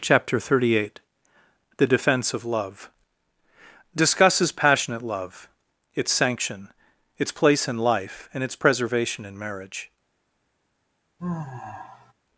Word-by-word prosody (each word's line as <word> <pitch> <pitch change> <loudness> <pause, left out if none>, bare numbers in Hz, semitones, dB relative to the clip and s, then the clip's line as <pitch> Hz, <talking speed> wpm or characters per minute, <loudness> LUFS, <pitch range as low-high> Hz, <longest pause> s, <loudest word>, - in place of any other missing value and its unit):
CHAPTER - - +3
thirty 125 -4 +2
eight 105 -2 -1 0.8
THE - - +5
DEFENSE 130 -5 +2
OF - - -6
LOVE 105 -4 -6 1.1
(Discusses 175 +2 +5
passionate 135 -5 +2
love, 95 -5 -9 0.5
its - - -1
sanction, 100 -5 -1 0.5
its - - -2
place 145 -2 +3
in 130 -4 -5
life, 115 -4 -2
and 130 - -5
its 130 - -5
preservation 120 -3 0
in 100 0 -15
marriage.) 100 -2 -10
115 Hz, 100 wpm, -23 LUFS, 105-135 Hz, 1.1 s, THE